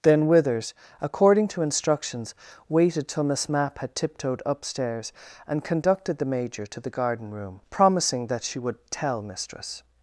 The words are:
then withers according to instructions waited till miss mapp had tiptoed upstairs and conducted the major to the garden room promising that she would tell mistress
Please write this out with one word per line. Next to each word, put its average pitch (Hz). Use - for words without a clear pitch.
then 151
withers 143
according 202
to -
instructions 143
waited 165
till -
miss 143
mapp 143
had -
tiptoed 135
upstairs 120
and 151
conducted 170
the 147
major 123
to -
the 120
garden 117
room 98
promising 175
that 117
she -
would 120
tell 127
mistress -